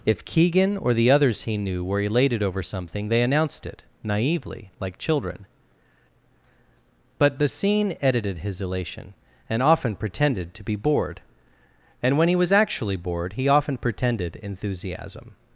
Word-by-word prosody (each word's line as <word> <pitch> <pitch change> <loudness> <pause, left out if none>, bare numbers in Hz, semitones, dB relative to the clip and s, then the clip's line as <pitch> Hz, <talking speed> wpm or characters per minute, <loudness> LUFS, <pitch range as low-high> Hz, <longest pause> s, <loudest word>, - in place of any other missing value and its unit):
If 110 -5 0
Keegan 185 +4 +3
or 125 -10 +1
the 115 +2 +4
others 140 -6 +4
he 110 -2 -3
knew 95 -3 -3
were 100 +3 -1
elated 120 +3 +2
over 95 -2 -1
something, 95 +3 -5
they 115 +1 +3
announced 145 +5 +1
it, - - -12 0.2
naively, 115 - -2
like 95 -1 -6
children. 145 -10 -2 1.7
But 145 -2 +4
Basine 200 +7 +2
edited 115 -9 0
his 100 +1 -5
elation 90 -2 -6 0.4
and 115 +2 0
often 135 -6 +3
pretended 100 - -1
to 105 - -11
be 105 +1 -2
bored. 145 +9 -1 0.8
And 130 +3 +2
when 165 +2 +4
he 180 - +3
was 180 0 +2
actually 195 - +3
bored 85 0 -5
he 130 +5 -2
often 140 -1 +3
pretended 120 -7 -2
enthusiasm. 100 -3 -7
115 Hz, 145 wpm, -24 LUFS, 100-145 Hz, 1.7 s, the